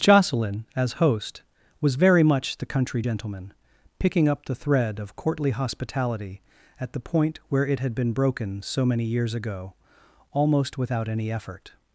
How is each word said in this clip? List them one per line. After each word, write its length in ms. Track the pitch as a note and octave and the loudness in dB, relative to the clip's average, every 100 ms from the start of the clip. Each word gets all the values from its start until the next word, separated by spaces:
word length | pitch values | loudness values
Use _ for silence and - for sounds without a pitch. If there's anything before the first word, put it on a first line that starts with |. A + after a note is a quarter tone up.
Jocelyn, 640 | - G3+ F#3 A#2+ G#2+ G2+ - | 8 6 6 -2 -2 -4 -6
as 180 | - B2+ | -4 -4
host, 500 | - D#3+ A2 - - _ _ _ _ | 2 2 2 -4 -16 _ _ _ _
was 140 | D3 | -2
very 300 | C3 F#3 F3+ | 4 6 6
much 340 | D#3 C#3 - - | 6 4 -2 -8
the 80 | |
country 380 | - C3+ B2+ A#2+ | -4 -2 -2 -2
gentleman, 520 | A#2 A2 A2 F#2+ F#2+ _ _ _ _ _ | -2 -4 -6 -10 -12 _ _ _ _ _
picking 300 | F#3 F3 D3+ | 0 4 2
up 160 | C#3+ | 2
the 100 | - | -4
thread 460 | B2 C#3+ C#3 A2+ G#2 | -6 0 2 2 -4
of 160 | G#2 - | -10 -4
courtly 340 | D#3 D#3+ C#3+ | -4 -2 -2
hospitality 880 | A#2 B2+ - A#2 C#3 B2+ A2 G2+ G2 _ _ _ _ | -2 -4 -6 -6 -4 -4 -4 -8 -12 _ _ _ _
at 140 | B2+ | -8
the 60 | C3+ | -8
point 400 | - E3 D#3 - _ | -2 0 0 -2 _
where 160 | C3+ C#3 | -2 0
it 140 | C3+ | 0
had 160 | C3 | -2
been 180 | A2+ A#2+ | -2 -2
broken 480 | A2 C3+ B2+ G#2 G2 | 0 0 0 -6 -6
so 240 | - - | -6 0
many 200 | B2 A#2 | 0 0
years 280 | A2+ A#2 A#2 | 0 -2 -2
ago, 400 | A#2 G#2+ F#2+ F#2+ _ _ _ _ _ _ | -4 -6 -8 -10 _ _ _ _ _ _
almost 420 | C#3+ D3+ C#3+ C#3 - | -2 2 2 0 -4
without 320 | B2+ A#2 A2+ | -4 -2 -2
any 240 | A2 A2 | -4 -4
effort. 440 | A2+ - F2 - _ _ | -6 -8 -14 -18 _ _